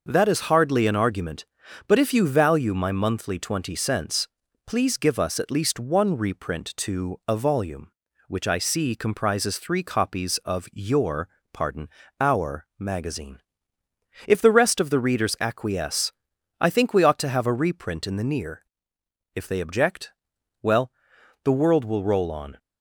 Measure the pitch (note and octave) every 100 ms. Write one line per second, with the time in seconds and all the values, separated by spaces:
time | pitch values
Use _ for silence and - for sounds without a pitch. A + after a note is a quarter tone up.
0 | - D#3+ G#3+ E3 - D#3+ D#3 C3 G#2+ G#2
1 | A#2 G2+ E2 D2+ - _ - - - A3
2 | C#4+ A#3+ E3+ C3+ D3+ D#3+ A#2 F#2 F#2 G2
3 | G#2+ A2+ - F#2 - G2+ F2+ F2 - A#2+
4 | D2+ - - _ _ _ - A#3 B3+ -
5 | D3+ A#2+ E2+ - - F#3 D#3 - A#2+ F3+
6 | G#3 C#3 G#2 F2+ - E2 D2+ - - F#2
7 | F2+ F#2 - A2 C#3 C#3+ F2+ C#2 D2 _
8 | _ _ _ F#2+ G#2 F2 - E3 C#3+ A2
9 | A2+ G#2 G#2+ G2+ G2 - - F3+ F3+ -
10 | F#2 G2 F2+ - - F#2 - G2+ G2+ C#3+
11 | G2 D2 E2+ _ _ - D2+ D#2 D2+ -
12 | - _ C#3 A#2+ D2+ D2 _ _ G2 F#2+
13 | E2 D#2 C#2 C2+ _ _ _ _ _ _
14 | _ - - G#3 A3+ A3 A#3+ - D#3 C#3
15 | B2+ B2 A2 - A#2 - A2 F#2 D2+ -
16 | - _ _ _ _ _ E3+ A#3+ B3 G3+
17 | D#3 D3+ C#3+ B2+ A#2 A#2+ E3+ F3 - E2
18 | F#2+ G2 B2 D3 D#2+ D#2 _ _ _ _
19 | _ _ _ - - F#2+ E2 G2 D#3+ -
20 | - _ _ _ _ _ G#2+ A2 C3 _
21 | _ _ _ _ - C3 E3 D#3+ A2+ G#2+
22 | G2 G2+ F2 D2+ C#2+ D2 _ _